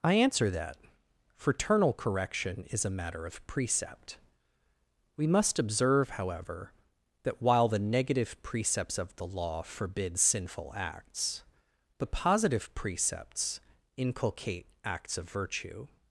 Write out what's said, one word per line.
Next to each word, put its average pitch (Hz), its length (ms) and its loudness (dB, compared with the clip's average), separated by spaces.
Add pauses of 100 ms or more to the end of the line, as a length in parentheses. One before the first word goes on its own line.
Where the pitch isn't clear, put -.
I 170 120 6
answer 226 340 4
that, 82 280 -4 (580)
Fraternal 180 560 4
correction 95 760 -2
is - 160 -2
a 104 40 0
matter 85 360 -4
of - 220 -12
precept. - 720 -4 (960)
We 151 80 2
must 190 320 4
observe, 127 540 4
however, 87 600 -6 (520)
that - 180 -4
while 120 260 6
the 107 120 2
negative 123 640 0
precepts - 560 -2
of 90 160 -6
the 92 100 -8
Law 85 380 -4
forbid 92 560 -4
sinful - 560 0
acts, - 680 -6 (540)
the 135 80 -2
positive 131 680 2
precepts - 840 -4 (380)
inculcate 117 680 -2 (160)
acts - 340 -6
of 87 100 -8
virtue. 98 600 -6 (240)